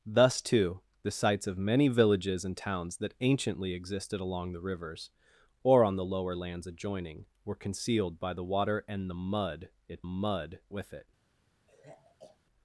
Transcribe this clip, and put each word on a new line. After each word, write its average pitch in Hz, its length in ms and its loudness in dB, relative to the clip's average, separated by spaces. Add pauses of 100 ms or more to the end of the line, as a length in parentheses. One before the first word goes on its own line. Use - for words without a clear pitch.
Thus, 117 360 4
too, 95 400 2 (220)
the 101 80 -2
sites 104 360 0
of 92 100 -4
many 113 300 4
villages 101 580 4
and 92 100 -4
towns 90 420 -6
that 104 240 -6
anciently 117 520 0
existed 95 460 -6
along 90 340 -4
the 85 80 -10
rivers, 85 480 -8 (540)
or 127 200 8
on 98 120 4
the 92 100 -2
lower 92 300 -2
lands 87 320 -8
adjoining, 90 580 -8 (200)
were 101 100 -6
concealed 98 640 -2
by 90 140 -4
the 90 100 -8
water 98 440 0
and 98 220 -6
the 87 60 -6
mud 92 540 -4 (180)
it 85 180 -12
mud 90 540 -4 (120)
with 98 200 -10
it. 71 140 -16 (1600)